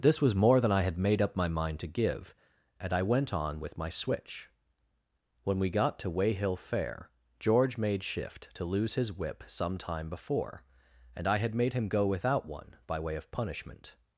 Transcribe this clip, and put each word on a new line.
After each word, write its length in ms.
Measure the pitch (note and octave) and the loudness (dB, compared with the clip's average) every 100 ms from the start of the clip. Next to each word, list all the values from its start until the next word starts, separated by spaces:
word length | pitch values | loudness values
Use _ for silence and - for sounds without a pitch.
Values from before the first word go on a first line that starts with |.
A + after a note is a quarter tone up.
This 180 | D3 D#3 | 6 6
was 140 | C3+ | 4
more 260 | G2 A2 B2+ | 6 6 6
than 120 | A#2 | 6
I 100 | G2 | 4
had 160 | F#2 E2+ | 2 2
made 240 | G2 G#2 | 2 4
up 140 | G2+ | 2
my 120 | F#2+ E2+ | 2 0
mind 320 | D#2+ D#2+ D#2 | 0 -2 -4
to 60 | D#2+ | -6
give, 460 | D#2+ G#2+ C2 - - _ _ _ _ | 0 0 0 -10 -20 _ _ _ _
and 120 | F#2+ | -2
I 120 | F2+ | 0
went 280 | F#2+ B2 C#3+ | 2 0 0
on 280 | F2+ D2+ D2+ | -2 -2 -4
with 180 | D2+ - | -8 -6
my 120 | D#2+ | -6
switch. 600 | - - B2+ - - - _ _ _ _ _ _ _ _ _ | -4 -2 -4 -4 -16 -16 _ _ _ _ _ _ _ _ _
When 160 | - F#2+ | -2 0
we 100 | F#2+ | 2
got 300 | G#2 C3+ - | 2 0 -2
to 100 | F#2+ | -4
Weyhill 480 | E2+ G#2 G2 G2 F2+ | 0 0 0 -2 -2
fair, 540 | - A2 B1+ - - _ _ _ | -4 -4 -2 -8 -16 _ _ _
George 380 | A2 A#2 C3 B2 | 4 4 4 0
made 240 | G#2+ G2+ | 0 0
shift 480 | - - - - - | -2 -6 -6 -12 -18
to 80 | - | -6
lose 320 | F2 G2 A2 | -2 0 0
his 160 | - A#2 | 0 -2
whip 320 | F2+ D#2 - - | -4 -6 -6 -8
some 300 | - F2 F#2 | -4 -2 -2
time 320 | - E2 D#2+ | -4 -4 -4
before, 540 | E2 - C#3 - - _ _ _ - - - | -8 -4 -2 -2 -10 _ _ _ -20 -16 -4
and 100 | F2+ | 0
I 120 | G#2 | 2
had 140 | A2+ | 0
made 200 | A#2 B2 | 0 0
him 160 | B2+ G#2+ | 0 0
go 180 | G#2 G2+ | 2 2
without 380 | F#2+ B2 C#3 | 2 0 0
one 320 | - D2+ E2 - - | -2 -12 -12 -20 -6
by 140 | D#2+ | -4
way 160 | D#2+ D#2 | -2 -6
of 160 | - | -6
punishment. 640 | - G#2+ D#2 - - - - _ | -4 -4 -6 -10 -16 -18 -20 _